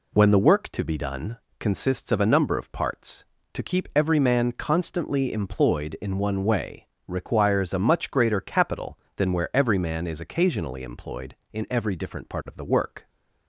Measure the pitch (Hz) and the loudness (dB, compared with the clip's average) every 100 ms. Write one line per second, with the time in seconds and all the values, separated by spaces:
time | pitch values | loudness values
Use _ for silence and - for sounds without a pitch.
0 | _ 104 104 101 117 202 - - 78 78 | _ 4 6 6 6 4 0 -6 -4 -2
1 | 71 67 85 117 _ _ 107 98 - 127 | -4 -4 -6 -10 _ _ -2 0 0 -2
2 | - 101 101 147 131 67 - - 69 - | -2 0 4 2 2 -2 -6 -4 -4 -4
3 | - - - _ _ - - 180 - 147 | -14 -14 -18 _ _ -8 -2 -2 0 0
4 | 151 156 131 123 120 - - 165 - 180 | 2 2 4 4 0 -2 -2 -2 0 -6
5 | - 139 135 107 98 - 139 80 76 87 | -2 -2 -2 -2 -4 2 2 2 -2 -6
6 | 98 95 101 98 98 101 52 50 _ _ | -4 -2 0 0 0 0 -2 -12 _ _
7 | - 90 - 113 104 98 92 92 107 170 | -6 -6 0 2 4 2 0 0 2 2
8 | - - 117 101 - - 175 - - - | 0 0 2 0 0 -2 0 -2 -8 -12
9 | _ - 92 87 85 135 127 98 87 82 | _ -2 0 0 0 0 2 2 0 -2
10 | 85 78 82 - 180 120 73 65 62 60 | -4 -6 -6 0 0 0 -4 -6 -10 -10
11 | - 62 65 - _ 110 107 123 104 90 | -10 -8 -10 -14 _ -8 -4 -2 -2 -2
12 | 90 76 - 80 - - 76 123 - - | -4 -8 -6 -8 -8 -10 -2 -2 -2 -10
13 | _ _ _ _ | _ _ _ _